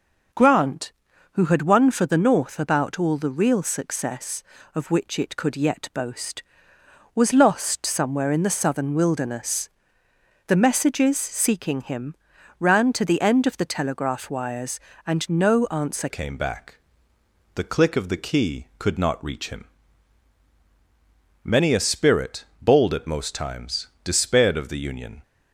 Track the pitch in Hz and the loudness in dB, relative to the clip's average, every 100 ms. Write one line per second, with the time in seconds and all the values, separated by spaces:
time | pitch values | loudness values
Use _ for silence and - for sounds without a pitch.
0 | _ _ _ - 262 247 139 135 - _ | _ _ _ 4 6 6 2 -4 -14 _
1 | _ _ _ - 160 165 147 208 262 - | _ _ _ -2 2 2 4 6 6 2
2 | 175 160 220 226 127 - 151 147 143 - | 0 2 4 2 0 -6 -2 0 0 -2
3 | 170 151 147 135 226 233 160 - - - | -2 -2 -4 0 2 2 -2 -8 -8 -6
4 | 127 127 - - _ - - 160 - 165 | -6 -8 -12 -12 _ -20 -10 -10 -2 -2
5 | - - - - 151 139 147 - - - | -2 -6 -6 -4 -4 0 -2 -2 -8 -8
6 | 123 120 - - _ _ _ _ _ _ | -8 -8 -12 -12 _ _ _ _ _ _
7 | _ - 233 262 262 - - - - - | _ 0 2 6 6 4 -6 -6 -6 -4
8 | 131 139 139 151 190 - 165 143 139 147 | -2 -2 0 0 0 0 -2 -2 -2 0
9 | 170 147 123 120 - - - _ _ _ | 0 0 -4 -8 -6 -8 -8 _ _ _
10 | _ _ _ _ - 180 247 240 294 - | _ _ _ _ 0 4 4 2 0 2
11 | 269 277 - - - 208 - 135 - 123 | 0 0 -6 -2 -2 -2 -2 -6 -6 -8
12 | 131 - _ _ - _ 180 196 247 - | -8 -14 _ _ -20 _ 2 4 2 0
13 | 185 170 202 254 254 - 170 - 139 131 | 0 2 4 2 2 -2 -6 -4 -6 -4
14 | 135 127 - 135 127 123 123 - - - | -4 -4 -6 -6 -6 -6 -8 -10 -14 -14
15 | - 160 - 165 190 233 233 156 147 - | -4 -4 0 2 4 2 0 -2 -4 -4
16 | 143 - 71 69 69 58 - _ _ _ | -8 -6 -8 -4 -6 -6 -14 _ _ _
17 | _ _ _ _ _ - 90 - 120 131 | _ _ _ _ _ -10 -4 2 2 2
18 | 92 92 - 151 98 67 - _ 104 90 | -2 -6 -2 0 0 -4 -12 _ -4 0
19 | 85 64 76 64 - - - _ _ _ | -2 -2 -8 -10 -12 -12 -16 _ _ _
20 | _ _ _ _ _ _ _ _ _ _ | _ _ _ _ _ _ _ _ _ _
21 | _ _ _ _ - 117 165 107 - - | _ _ _ _ 0 2 4 2 0 2
22 | 151 92 64 - - _ - 147 104 - | 4 4 0 -12 -18 _ 4 6 6 0
23 | 80 76 - - 69 62 60 - - _ | -4 -6 -6 -8 -8 -10 -10 -10 -10 _
24 | - 80 - 123 113 78 67 76 69 64 | -4 -2 2 4 4 2 -6 -8 -8 -10
25 | 58 53 _ _ _ | -12 -18 _ _ _